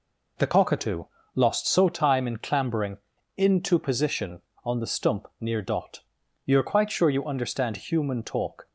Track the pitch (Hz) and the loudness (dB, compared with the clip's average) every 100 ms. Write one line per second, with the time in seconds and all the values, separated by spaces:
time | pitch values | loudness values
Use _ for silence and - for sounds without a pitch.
0 | _ _ _ _ 135 190 185 147 113 85 | _ _ _ _ 2 4 2 0 -2 -4
1 | 85 _ _ - 120 - - - 190 - | -8 _ _ 2 2 2 0 2 2 2
2 | 147 131 127 117 - 143 131 113 101 101 | 2 2 0 -6 -2 -2 0 -2 -2 -6
3 | _ _ _ - 196 190 190 170 - 120 | _ _ _ 0 2 2 2 0 2 0
4 | 147 - 92 87 _ _ 120 123 113 - | -2 -2 -6 -10 _ _ -4 -4 -4 -2
5 | - 101 - _ 113 113 98 98 - - | 0 0 -6 _ -4 -2 -2 -4 -4 -20
6 | _ _ _ _ - 135 - 202 208 - | _ _ _ _ 0 2 4 0 0 2
7 | 165 135 147 135 120 - 120 104 - 165 | 2 2 -2 -4 -4 -2 -4 -4 -2 -2
8 | 143 123 - 120 92 - - | 0 -4 -4 -4 -4 -8 -20